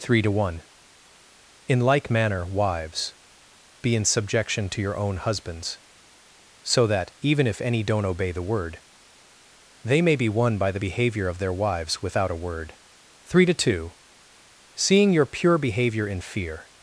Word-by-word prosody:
Three 115 -3 +3
to 105 - +2
one 100 -5 -2 1.0
In 130 -3 +3
like 135 +4 +3
manner, 110 -6 0
wives, 90 -5 -2 0.7
be 120 -1 +2
in 110 - 0
subjection 110 0 +1
to 105 - -3
your 100 0 -3
own 100 -2 -3
husbands; 90 -5 -5 0.9
so 120 -3 +4
that, 105 -5 -1
even 145 0 +3
if 110 -4 -3
any 120 -3 -1
don't 105 -2 0
obey 90 0 -3
the 90 0 -7
Word, 90 -4 -5 1.0
they 140 +7 +4
may 165 -3 +5
be 125 -5 0
won 115 +1 +1
by 95 0 0
the 100 - -6
behavior 105 +1 -1
of 90 0 -5
their 95 -2 -2
wives 90 -4 -2
without 95 0 -1
a 85 - -5
word; 80 -2 -9 0.5
three 180 +1 +6
to 180 - +3
two 85 - 0 0.8
seeing 200 +1 +5
your 155 -5 +5
pure 170 +7 +3
behavior 120 -6 -1
in 95 -3 -6
fear. 85 -5 -8
105 Hz, 160 wpm, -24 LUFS, 90-120 Hz, 1.0 s, three